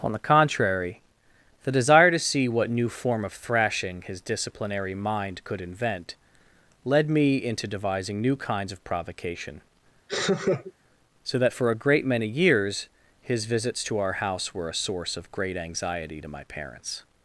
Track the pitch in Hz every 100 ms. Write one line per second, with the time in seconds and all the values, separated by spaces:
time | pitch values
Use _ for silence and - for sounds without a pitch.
0 | 117 110 - 151 151 - 107 95 90 -
1 | _ _ _ _ _ _ - 131 120 156
2 | 175 165 - 143 127 113 107 120 117 -
3 | 127 113 98 - - 117 107 - 95 90
4 | - 92 - 107 - - 107 101 95 95
5 | 104 107 98 90 - 98 90 90 120 95
6 | 85 - _ _ _ _ _ _ 123 143
7 | 151 151 143 135 110 107 107 101 101 95
8 | 92 104 123 135 - 104 98 98 - 87
9 | 85 87 90 87 - 76 _ _ _ _
10 | _ - - 190 - 175 185 _ _ _
11 | _ _ - 127 123 - 120 113 143 143
12 | 135 120 110 123 180 117 101 101 - _
13 | _ _ - 120 110 117 120 - - 107
14 | 95 92 104 92 - 98 82 - - 90
15 | 82 - - - 95 90 85 82 90 87
16 | 80 78 80 71 71 76 71 60 - -
17 | _ _